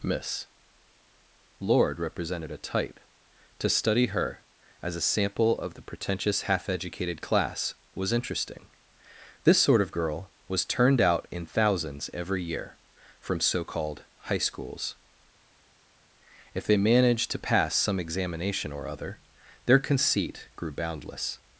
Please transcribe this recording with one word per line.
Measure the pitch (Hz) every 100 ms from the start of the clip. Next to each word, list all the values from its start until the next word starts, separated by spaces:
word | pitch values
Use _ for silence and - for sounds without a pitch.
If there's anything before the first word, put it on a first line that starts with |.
Miss. | - 76 - - - _ _ _ _ _ _ _ _ _ _ _
Lord | 98 127 82 73
represented | 82 - 82 87 78
a | 73
type; | - 113 73 - _ _ _ _ _ _
to | 104
study | - 117 110 120
her | 98 71 - _ _ _ _
as | 90
a | 85
sample | - - 101 - 113 -
of | 87
the | -
pretentious | - - - 95 104 101
half | - 95 -
educated | 90 90 - 90 82
class | - 104 69 - - - _
was | - 95
interesting; | 120 - 85 - - - _ _ _ - - - -
this | - 190
sort | - 117
of | 92
girl | 85 80 78 92 _ -
was | 95 -
turned | - 123 135
out | 92 87 -
in | 87 85
thousands | - 107 92 80 71 -
every | 85 87 95
year, | 85 73 - - _ _ - -
from | - 90
so | - 90
called | 82 85 76 73 - _
High | - 95
Schools; | - - 64 - - - _ _ _ _ _ _ _ _ _ _ _ _ _ - -
if | 101 -
they | 104
managed | 104 120 123 113 -
to | - -
pass | 110 80
some | - - 95
examination | 82 85 90 82 95 95 -
or | 71 69
other, | 73 82 - _ _ - - -
their | 135
conceit | - 139 - 107 82 - - -
grew | 80
boundless. | 71 82 80 - - - - _